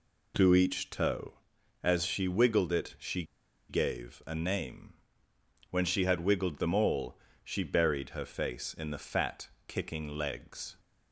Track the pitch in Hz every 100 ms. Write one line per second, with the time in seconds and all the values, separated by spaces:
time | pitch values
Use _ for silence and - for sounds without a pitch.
0 | _ _ _ - 92 92 92 - - -
1 | 80 62 50 - _ _ _ _ 87 90
2 | - - 92 92 123 104 85 85 - -
3 | - 92 82 _ _ _ _ 87 76 62
4 | 60 - - 80 85 98 67 50 50 -
5 | _ _ _ _ _ _ _ 90 90 101
6 | 92 87 90 98 90 73 85 98 104 71
7 | 64 - _ _ - - 78 85 82 73
8 | 67 78 69 - 71 60 - - 78 73
9 | - 95 73 - - - - - 87 80
10 | 76 73 73 60 - - - - _ _
11 | _